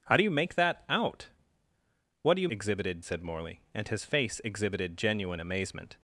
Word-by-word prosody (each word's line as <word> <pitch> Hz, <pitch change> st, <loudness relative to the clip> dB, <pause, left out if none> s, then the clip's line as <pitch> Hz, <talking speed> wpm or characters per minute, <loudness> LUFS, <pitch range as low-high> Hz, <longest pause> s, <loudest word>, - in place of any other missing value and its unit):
"How -, -, +7 dB
do 185 Hz, -, +8 dB
you 210 Hz, -, +3 dB
make 155 Hz, +4 st, +1 dB
that 175 Hz, -2 st, +4 dB
out? -, -, +1 dB, 0.9 s
What -, -, +6 dB
do 190 Hz, -, -1 dB
you 180 Hz, -, +2 dB
exhibited?" 100 Hz, -, -2 dB
said 85 Hz, 0 st, -5 dB
Morley, 80 Hz, -1 st, -8 dB
and 105 Hz, 0 st, -4 dB
his 110 Hz, -3 st, -3 dB
face 140 Hz, -6 st, +1 dB
exhibited 100 Hz, -5 st, -2 dB
genuine 100 Hz, -6 st, 0 dB
amazement. 95 Hz, +3 st, -5 dB
105 Hz, 175 wpm, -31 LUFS, 90-135 Hz, 0.9 s, do